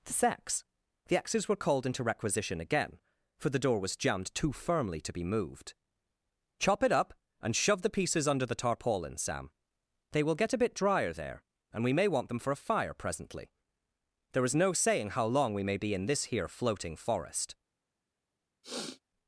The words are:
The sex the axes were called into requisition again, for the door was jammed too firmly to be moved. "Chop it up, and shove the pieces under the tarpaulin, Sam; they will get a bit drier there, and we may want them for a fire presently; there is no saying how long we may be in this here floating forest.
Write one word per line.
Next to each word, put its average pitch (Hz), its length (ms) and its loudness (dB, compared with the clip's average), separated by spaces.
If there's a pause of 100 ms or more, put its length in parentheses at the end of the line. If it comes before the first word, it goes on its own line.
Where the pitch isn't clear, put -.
The - 80 -4
sex - 500 0 (440)
the 175 100 2
axes - 320 -2
were 202 80 2
called 139 280 2
into 127 180 -2
requisition 101 580 -2
again, 120 360 -2 (400)
for - 120 -2
the 135 100 0
door 123 200 4
was 92 180 -2
jammed 101 360 0
too 151 200 0
firmly 107 480 0
to - 100 -8
be 87 140 -4
moved. 87 480 -4 (840)
"Chop - 260 2
it 254 80 4
up, 151 220 2 (280)
and 117 120 -2
shove 196 280 2
the - 80 2
pieces 170 400 2
under 135 160 2
the 113 100 -4
tarpaulin, 101 600 -2
Sam; 67 340 -6 (600)
they 151 120 2
will 160 120 0
get 214 180 0
a 254 40 0
bit 226 160 0
drier 180 380 2
there, 73 320 -8 (300)
and 113 100 -2
we 123 80 4
may 175 160 4
want 147 220 0
them 120 100 -4
for 135 140 -2
a 143 40 0
fire 147 380 -2
presently; - 560 -8 (840)
there 131 120 2
is 123 100 0
no 180 180 4
saying 160 380 0
how 117 160 0
long 123 260 2
we 101 120 0
may 98 120 2
be 104 180 0
in 92 120 -2
this 139 180 0
here 98 220 -2
floating 95 480 -4
forest. - 600 -4 (1700)